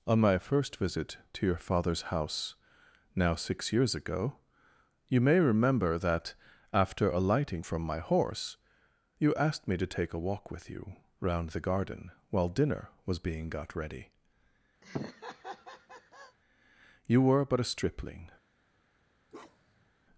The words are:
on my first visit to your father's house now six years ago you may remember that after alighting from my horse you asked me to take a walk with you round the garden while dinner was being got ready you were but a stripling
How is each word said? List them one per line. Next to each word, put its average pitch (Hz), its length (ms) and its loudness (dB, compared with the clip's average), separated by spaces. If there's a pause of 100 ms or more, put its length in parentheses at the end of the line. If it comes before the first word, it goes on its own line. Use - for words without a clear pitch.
on 113 120 6
my 98 200 6
first - 380 -2
visit 82 420 -4 (140)
to - 120 -2
your 87 140 2
father's 87 440 0
house - 520 -4 (580)
now 87 220 2
six - 360 -6
years 117 220 2
ago 87 440 -4 (720)
you 127 140 4
may 147 180 6
remember 113 580 4
that 85 380 0 (360)
after 98 380 2
alighting 92 540 0
from 82 200 -4
my 80 160 -4
horse - 600 -2 (600)
you 147 160 4
asked - 340 -2
me 98 80 0
to 90 120 -2
take - 260 -4
a 85 60 -4
walk 92 320 -6
with - 180 -12
you 92 280 -12 (220)
round 85 300 -2
the 85 120 -6
garden 92 500 -4 (180)
while 90 180 2
dinner 131 440 -2 (160)
was 87 120 -2
being 80 300 -6
got 76 260 -8
ready 76 360 -8 (3000)
you 123 160 6
were 135 240 6
but 127 140 2
a 113 40 0
stripling 80 680 -6 (1900)